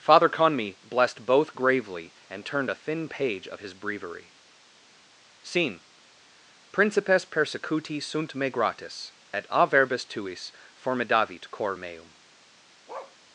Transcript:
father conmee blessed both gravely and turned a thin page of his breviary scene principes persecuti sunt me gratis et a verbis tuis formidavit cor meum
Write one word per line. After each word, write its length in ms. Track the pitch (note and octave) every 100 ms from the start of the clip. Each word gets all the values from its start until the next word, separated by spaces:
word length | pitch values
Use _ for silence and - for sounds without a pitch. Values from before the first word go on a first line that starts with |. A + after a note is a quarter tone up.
father 280 | - D#3 D#3+
conmee 480 | - D#3+ C#3 G#2 F#2
blessed 440 | - B2 B2 - A2+
both 260 | C3+ D#3
gravely 580 | - B2+ C3 G#2+ F2+ E2 - -
and 160 | G2
turned 280 | - C#3+ B2+
a 40 |
thin 360 | F#2+ - D#3+ D#3
page 400 | - C3+ F#2+ -
of 120 | F2
his 140 | G2+
breviary 600 | F#2 G#2 G#2 F2+ F2 - - _ _ _ _ _ - _ _ _ _
scene 400 | - F3 D3+ F2 _ - - _ _ - - - -
principes 540 | - G#3 G#3 F#3+ F#3
persecuti 800 | - D#3+ D3 - - D#3 - D3+
sunt 320 | - D#3 D#3
me 160 | C3 C3+
gratis 640 | B2+ G#2 F2 E2+ - - - -
et 140 | G2+ -
a 180 | B2 E3
verbis 380 | C#3+ C3 B2
tuis 480 | - A#2+ G2 F2+ - - -
formidavit 760 | - C3 B2+ A2+ A#2 G#2 F2+ -
cor 260 | - G#2+
meum 400 | F#2 F2+ E2+ E2 D#2+ - _ _ _ _ _ - C5+ - _ _